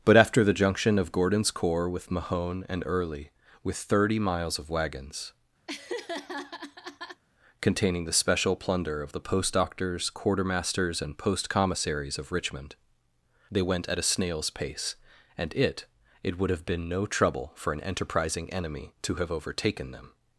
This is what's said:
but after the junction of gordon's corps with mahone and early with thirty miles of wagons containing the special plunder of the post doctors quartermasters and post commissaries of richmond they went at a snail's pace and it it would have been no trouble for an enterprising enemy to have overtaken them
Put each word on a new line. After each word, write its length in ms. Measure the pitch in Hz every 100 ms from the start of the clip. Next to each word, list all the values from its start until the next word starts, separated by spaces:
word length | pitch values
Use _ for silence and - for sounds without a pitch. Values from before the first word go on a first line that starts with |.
but 140 | - 107
after 260 | 107 -
the 100 | 101
junction 440 | 92 98 95 113 104
of 140 | 85
gordon's 400 | 90 90 104 107
corps 380 | - 87 85 87
with 220 | 90 -
mahone 540 | 90 - 90 87 90 92
and 160 | 90 -
early 420 | 90 87 73 73 _ _ -
with 140 | 92 92
thirty 400 | - 104 104 110
miles 400 | 101 87 85 -
of 120 | 76
wagons 640 | 80 78 71 69 - - _ _ _ - 285 - 466 - 330 - 311 - 339 294 - - - - - _ _ _ _
containing 460 | 110 90 98 87
the 80 | 82
special 420 | - - 90 95
plunder 460 | 90 - 90 80 76
of 120 | 73
the 80 | 87
post 340 | - 95 87
doctors 560 | 95 90 - 92 87 -
quartermasters 920 | - 104 98 92 90 87 - 87 85
and 160 | 73 -
post 300 | 107 95 -
commissaries 720 | 104 95 87 87 73 69 73
of 160 | 73
richmond 420 | 87 - 69 69 - _ _ _ _ _ _ _
they 120 | 98
went 260 | 90 90 85
at 100 | 87
a 60 |
snail's 460 | - - 90 80 -
pace 460 | - 76 78 - - - - _ -
and 160 | 78
it 320 | - 131 - - _ _ _
it 160 | 98 90
would 120 | 92
have 160 | 87 80
been 240 | 85 85
no 160 | 90 104
trouble 480 | - 90 65 62 -
for 160 | -
an 80 | 76
enterprising 720 | 92 87 82 85 80 85 82
enemy 400 | 92 82 73 - _
to 100 | - 92
have 160 | 87
overtaken 600 | 82 - - 110 - 65
them 200 | 62 - _ _